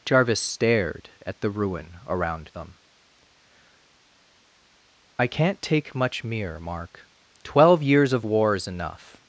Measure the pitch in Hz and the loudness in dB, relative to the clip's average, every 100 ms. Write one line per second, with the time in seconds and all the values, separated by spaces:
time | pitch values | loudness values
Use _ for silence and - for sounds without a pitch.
0 | - - 117 104 - - 117 113 85 - | 4 2 4 0 -4 -2 0 2 -2 -8
1 | - _ - - 107 101 101 87 78 87 | -18 _ -14 -6 -6 -2 -4 -4 -12 -18
2 | - 90 85 82 78 85 82 - _ _ | -8 -4 -4 -6 -12 -18 -18 -20 _ _
3 | _ _ _ _ _ _ _ _ _ _ | _ _ _ _ _ _ _ _ _ _
4 | _ _ _ _ _ _ _ _ _ _ | _ _ _ _ _ _ _ _ _ _
5 | _ - 123 - 165 - - 156 - 131 | _ -4 -4 0 -2 -2 -2 -2 -2 -6
6 | 127 - 113 113 95 80 82 85 85 - | -4 -4 -8 -6 -6 -8 -10 -10 -12 -18
7 | - _ _ _ - 143 165 175 139 143 | -20 _ _ _ 0 6 6 6 6 4
8 | 139 127 107 107 107 98 98 90 80 82 | 4 0 0 2 2 0 -4 -8 -10 -10
9 | - - | -20 -20